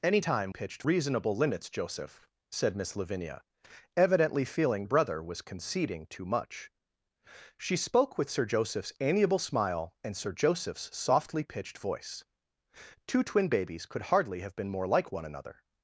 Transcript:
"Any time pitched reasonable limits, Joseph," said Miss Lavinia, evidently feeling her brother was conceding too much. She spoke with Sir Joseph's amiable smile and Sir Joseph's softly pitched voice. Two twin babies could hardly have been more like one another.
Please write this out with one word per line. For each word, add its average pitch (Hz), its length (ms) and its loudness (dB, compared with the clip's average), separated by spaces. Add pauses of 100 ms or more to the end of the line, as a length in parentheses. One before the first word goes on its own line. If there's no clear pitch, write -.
"Any 190 180 6
time 107 340 2
pitched - 360 -8
reasonable 135 520 2
limits, 117 340 0
Joseph," - 580 -6 (220)
said 110 240 0
Miss 98 220 -4
Lavinia, 87 480 -6 (520)
evidently 165 480 4
feeling 117 420 2
her 101 40 -4
brother 104 360 2
was 85 220 -8
conceding 95 640 -6
too - 180 -12
much. - 460 -4 (840)
She - 200 -2
spoke - 420 2
with 143 140 0
Sir 127 140 0
Joseph's 107 540 0
amiable 185 380 4
smile 92 680 -2
and 107 140 -6
Sir 101 140 -4
Joseph's - 640 0
softly 151 460 0
pitched - 340 -10
voice. - 460 -6 (800)
Two 254 160 2
twin 196 260 2
babies 90 380 0
could - 240 -8
hardly 113 320 2
have 98 140 -8
been 98 140 -4
more 95 180 -2
like 160 240 2
one 82 140 -4
another. 71 360 -10 (220)